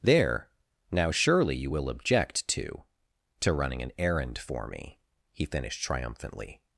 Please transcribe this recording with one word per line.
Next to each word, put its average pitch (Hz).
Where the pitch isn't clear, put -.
There, 104
now 85
surely 147
you 67
will 69
object -
to -
to 92
running 67
an 62
errand 80
for 57
me!" -
he -
finished 67
triumphantly. -